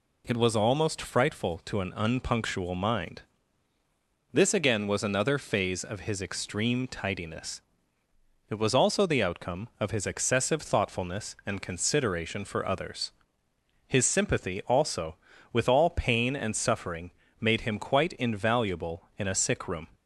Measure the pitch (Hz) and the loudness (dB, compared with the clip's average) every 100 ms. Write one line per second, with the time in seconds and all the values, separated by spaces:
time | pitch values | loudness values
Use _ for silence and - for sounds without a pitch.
0 | _ _ - 117 117 107 110 143 160 - | _ _ -4 2 4 4 4 4 0 -2
1 | - 120 147 - 95 82 - 107 90 - | -2 2 2 0 -4 -4 -4 -4 -2 -2
2 | 107 127 - 117 - - 90 90 101 113 | 0 0 0 -2 0 -4 -4 0 0 0
3 | 82 - - _ _ _ _ _ _ _ | -4 -12 -20 _ _ _ _ _ _ _
4 | _ _ _ 131 196 208 139 110 104 101 | _ _ _ 2 4 4 2 2 2 0
5 | 107 101 104 139 - 104 92 92 - 101 | 2 2 2 0 0 0 0 -2 -6 -8
6 | - 98 95 - - 104 113 123 131 - | -6 -6 -6 -8 -6 -2 0 -2 -4 -6
7 | 98 95 82 80 - - _ _ _ _ | -4 -4 -8 -10 -12 -14 _ _ _ _
8 | _ _ _ _ _ 104 110 127 190 - | _ _ _ _ _ -2 2 4 4 4
9 | 190 139 92 85 - 87 113 _ 104 110 | 2 4 2 0 -6 -6 -8 _ -4 -2
10 | 95 - - 127 - 156 - 120 98 - | -4 -4 0 2 2 -2 2 2 2 -2
11 | 90 95 - - - 98 - 92 - 147 | -6 -6 -10 -10 -8 -6 -6 -4 0 2
12 | 120 85 80 101 98 110 - 95 85 - | 0 -2 -4 -8 -4 -4 -2 -4 -4 -8
13 | - _ _ _ _ _ _ _ _ 135 | -10 _ _ _ _ _ _ _ _ 2
14 | - - 202 151 95 92 - 127 151 - | 4 0 2 0 -2 -6 2 2 2 -2
15 | 80 - _ - - 117 113 131 165 - | -6 -8 _ -20 -2 0 4 6 4 2
16 | - 117 120 143 110 104 - 113 95 82 | 2 2 0 -2 -4 -2 0 0 -2 -8
17 | 87 _ _ _ 110 110 - 104 - 135 | -10 _ _ _ 2 2 2 -4 2 2
18 | 170 - 123 104 110 120 104 87 85 82 | 2 0 -2 0 2 2 2 -2 -6 -8
19 | _ - 98 95 - 123 - 82 78 _ | _ -4 -2 0 0 -2 -4 -8 -8 _